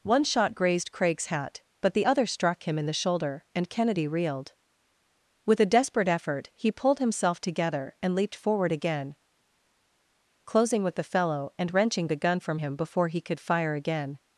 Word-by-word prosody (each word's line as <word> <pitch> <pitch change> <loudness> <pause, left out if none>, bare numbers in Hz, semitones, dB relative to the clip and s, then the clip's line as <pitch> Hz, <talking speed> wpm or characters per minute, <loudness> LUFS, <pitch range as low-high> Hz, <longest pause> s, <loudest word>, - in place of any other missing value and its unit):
One 245 +7 +4
shot 230 -7 +2
grazed 180 -2 +1
Craig's 170 -3 0
hat, 145 -5 -5 0.2
but 195 -3 +2
the 210 +2 +2
other 265 +1 +4
struck 175 -3 0
him 160 -3 -2
in 150 - -3
the 155 - -2
shoulder 155 -4 -1
and 175 0 -2
Kennedy 225 -9 0
reeled. 150 -3 -3 0.9
With 220 +1 +5
a 220 - +8
desperate 230 -1 +3
effort 155 -5 -1
he 220 - 0
pulled 270 +6 +2
himself 200 -8 +1
together 165 -6 -3
and 185 -1 0
leaped 200 +2 -1
forward 200 -5 0
again, 150 -3 -3 1.3
closing 225 -2 +3
with 175 -2 -2
the 175 - -2
fellow 155 -5 -1
and 180 -1 -2
wrenching 195 -3 +2
the 160 - 0
gun 175 +4 +1
from 160 -3 -4
him 145 -2 -5
before 170 +2 0
he 170 -1 -5
could 165 -3 -5
fire 170 -3 0
again. 145 -2 -4
175 Hz, 180 wpm, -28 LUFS, 155-205 Hz, 1.3 s, a